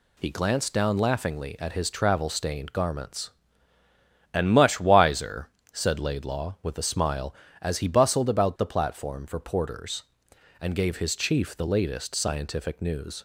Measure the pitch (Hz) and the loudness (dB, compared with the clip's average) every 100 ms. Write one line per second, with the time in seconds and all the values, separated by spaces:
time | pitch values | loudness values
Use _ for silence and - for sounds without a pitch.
0 | _ _ 80 71 92 131 - 107 104 101 | _ _ -6 0 0 0 0 0 2 2
1 | 113 127 87 73 69 - 82 92 85 - | 2 0 -2 -4 -8 -6 -6 -4 -4 0
2 | 104 92 78 - 80 73 69 - 87 71 | 2 2 0 -2 -4 -4 -6 -2 -2 -2
3 | 64 - - _ _ _ _ _ _ _ | -8 -10 -12 _ _ _ _ _ _ _
4 | _ _ _ 90 90 120 135 - 90 98 | _ _ _ 0 6 6 6 4 8 8
5 | 82 69 73 62 - _ _ - 92 76 | 8 2 -6 -10 -12 _ _ -2 -2 0
6 | 73 69 67 69 78 95 85 - - - | -2 -4 -6 -6 -6 -6 -8 -6 -4 0
7 | 80 69 67 - - - 90 90 95 120 | 0 0 -8 -12 -20 -8 -4 -2 2 4
8 | 131 139 123 107 98 - 95 92 76 - | 4 4 0 2 0 0 -2 -2 -2 -4
9 | 73 69 71 82 - 95 73 58 - - | -10 -8 -8 -10 -4 -4 -2 -8 -10 -10
10 | _ _ _ - - _ 90 87 92 82 | _ _ _ -20 -20 _ -4 0 0 -2
11 | 82 - - 156 95 - 82 101 85 64 | -4 -2 0 0 0 -4 0 0 0 -4
12 | - - - 76 76 85 - - 87 76 | -8 -4 -2 -2 -4 -6 -6 -4 -4 -4
13 | 78 - | -8 -12